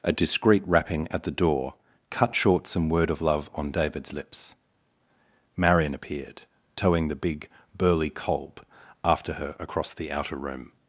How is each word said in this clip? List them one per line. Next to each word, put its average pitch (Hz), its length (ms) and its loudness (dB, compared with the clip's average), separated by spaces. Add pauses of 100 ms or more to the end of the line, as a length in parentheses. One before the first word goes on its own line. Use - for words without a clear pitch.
A - 80 0
discreet 95 540 4
rapping 80 460 2
at - 120 -4
the 90 80 -4
door 73 420 0 (360)
cut - 240 0
short 92 320 4
some 82 220 0
word 80 220 2
of 78 120 -2
love 76 320 0
on 73 160 -6
David's 76 440 -4
lips. - 420 -10 (1000)
Marion 87 360 4
appeared, - 500 -10 (340)
towing 85 320 2
the 73 80 -4
big, 76 320 -4 (280)
burly 85 320 4
Kolb - 560 -6 (380)
after - 300 0
her 73 260 -8
across 80 320 -6
the 78 180 -10
outer 71 280 -4
room. 67 340 -10 (160)